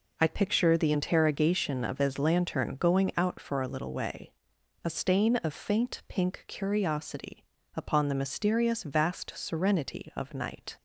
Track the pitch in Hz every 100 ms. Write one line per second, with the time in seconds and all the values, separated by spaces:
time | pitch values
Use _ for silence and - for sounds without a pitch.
0 | _ _ 160 - 190 - 170 165 156 151
1 | - 165 156 147 151 185 - 131 123 -
2 | 139 135 151 175 175 135 120 135 170 185
3 | 190 - 180 - - 139 131 135 131 131
4 | 113 - - _ _ _ _ _ 170 -
5 | - 190 220 247 156 - - 214 247 -
6 | _ - 180 - - - 196 208 180 151
7 | - - - - _ _ _ - - 151
8 | 143 139 135 - 208 226 233 226 151 156
9 | 160 - - - - 160 190 190 135 -
10 | - - 135 131 - - - -